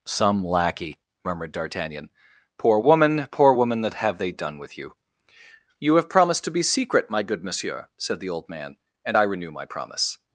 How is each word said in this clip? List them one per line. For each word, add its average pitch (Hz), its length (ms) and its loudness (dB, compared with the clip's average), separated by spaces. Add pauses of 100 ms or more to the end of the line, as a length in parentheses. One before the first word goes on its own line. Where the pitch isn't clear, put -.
"Some 101 400 2
lackey," 85 520 -2 (260)
murmured 82 280 -6
D'Artagnan. 78 580 -8 (480)
"Poor 110 220 4
woman, 151 520 4
poor 139 220 6
woman, 120 300 2
that 104 140 -4
have 101 240 -2
they 92 140 -4
done 76 260 -8
with 71 200 -16
you?" 69 180 -14 (840)
"You 147 160 2
have 165 140 2
promised 175 360 4
to 175 40 -4
be 170 120 -2
secret, - 480 0
my 107 120 -2
good 98 220 -4
monsieur?" 85 440 -8 (100)
said 98 220 -6
the 92 100 -6
old 82 180 -6
man. 73 280 -12 (300)
"And 110 120 4
I 107 80 6
renew 90 280 -2
my 69 140 -10
promise. - 520 -8 (160)